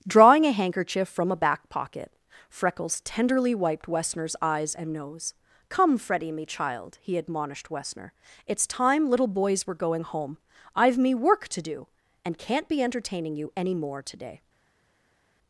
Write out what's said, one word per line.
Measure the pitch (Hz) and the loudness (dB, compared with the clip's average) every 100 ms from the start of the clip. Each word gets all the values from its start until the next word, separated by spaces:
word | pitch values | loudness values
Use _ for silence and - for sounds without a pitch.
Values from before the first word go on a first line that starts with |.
| 190 | 6
Drawing | 220 226 302 | 10 10 10
a | 311 | 4
handkerchief | 208 185 180 175 190 185 | 2 -2 -2 -4 -2 -2
from | - 175 | -2 -2
a | |
back | 180 151 151 _ | 0 0 0 _
pocket, | 139 135 - - _ _ - _ | -8 -8 -12 -16 _ _ -20 _
Freckles | - 180 - 165 - | -2 -2 -2 -8 -8
tenderly | - - 247 262 247 | -6 -2 2 2 0
wiped | 226 170 156 - | 0 0 -2 -4
Wessner's | 165 165 170 160 - | -4 -2 -6 -6 -2
eyes | 160 151 156 | -2 -2 -4
and | - 160 | -6 -8
nose. | 156 143 160 - _ _ _ _ | -8 -10 -12 -14 _ _ _ _
"Come, | - 359 247 | 2 4 4
Freddy, | - 180 160 | 0 -4 -2
me | 156 156 | -8 -8
child," | - 147 120 175 - | -6 -4 -4 -10 -16
he | - 175 | -6 -6
admonished | 156 160 147 139 - | -4 -6 -6 -8 -10
Wessner, | 147 139 - 95 _ - - - | -10 -10 -14 -16 _ -20 -18 -8
"it's | 208 - | -4 -4
time | - 254 294 294 | 0 2 2 2
little | 247 254 | 2 2
boys | 190 196 190 - | 2 0 0 -4
were | |
going | 180 170 165 | -4 -2 -2
home. | 160 160 139 156 _ - - | -4 -6 -8 -10 _ -20 -8
I've | - 240 247 | 2 4 4
me | 262 | 2
work | 254 294 381 - | 2 4 2 0
to | - | -8
do, | 160 139 151 _ _ _ | -6 -10 -12 _ _ _
and | 175 165 | -8 -8
can't | - 262 - | -2 -2 0
be | 294 | -2
entertaining | 247 247 - 180 160 151 | 0 -2 -6 -6 -4 -6
you | 151 - | -6 -4
any | 185 | -2
more | 180 147 139 | -2 -4 -8
today. | - - 123 - _ _ _ _ _ _ _ _ _ _ | -12 -14 -16 -16 _ _ _ _ _ _ _ _ _ _